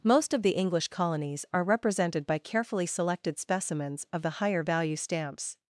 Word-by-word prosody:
Most 280 +7 +6
of 285 - +3
the 195 -4 +3
English 180 -3 +2
Colonies 150 -5 -2
are 180 0 +3
represented 190 -6 +2
by 155 0 +1
carefully 220 0 -1
selected 175 -2 -1
specimens 155 -7 -2
of 175 -2 -4
the 165 +2 -3
higher 200 -5 +2
value 165 -1 +1
stamps. 155 -3 -4
175 Hz, 165 wpm, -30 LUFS, 155-195 Hz, -, Most